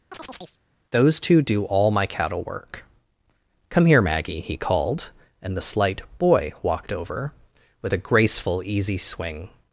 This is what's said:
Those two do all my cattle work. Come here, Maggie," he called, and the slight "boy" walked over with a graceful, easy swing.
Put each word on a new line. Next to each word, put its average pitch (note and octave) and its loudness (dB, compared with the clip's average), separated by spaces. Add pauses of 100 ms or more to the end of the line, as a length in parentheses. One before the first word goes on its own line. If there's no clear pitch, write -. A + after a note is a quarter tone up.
(880)
Those C#3 4
two E3 4
do G#2+ -2
all G2 2
my G2+ 2
cattle F2 -4
work. - -14 (840)
Come E3+ 4
here, D3 8
Maggie," D#2+ -2
he - -8
called, F2 -2 (320)
and F#2+ -6
the F2 -4
slight G2 0 (180)
"boy" B2+ 2 (100)
walked - -4
over G#2+ -6 (480)
with G2+ -4
a F#2+ -2
graceful, G2+ 2
easy G2+ -2
swing. E2+ -4 (240)